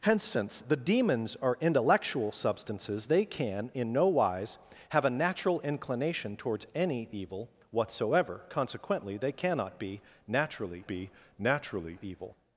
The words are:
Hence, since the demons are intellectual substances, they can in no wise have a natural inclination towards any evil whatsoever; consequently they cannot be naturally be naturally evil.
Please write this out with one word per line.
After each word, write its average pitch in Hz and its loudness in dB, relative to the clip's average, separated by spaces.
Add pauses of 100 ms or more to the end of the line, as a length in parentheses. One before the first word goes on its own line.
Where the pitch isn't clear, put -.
Hence, 214 4
since - -2
the 143 0
demons 139 2
are 127 2
intellectual 143 4
substances, 104 -2
they 180 4
can 113 -4
in 120 0
no 143 4
wise 107 2 (340)
have 147 4
a 131 4
natural 175 0
inclination 131 -4
towards 110 -4
any 147 -2
evil 98 -8 (220)
whatsoever; 110 0
consequently 123 -4
they 131 -2
cannot 143 -2
be 98 -8 (240)
naturally 107 -2
be 95 -6 (260)
naturally 98 -2
evil. 92 -10 (220)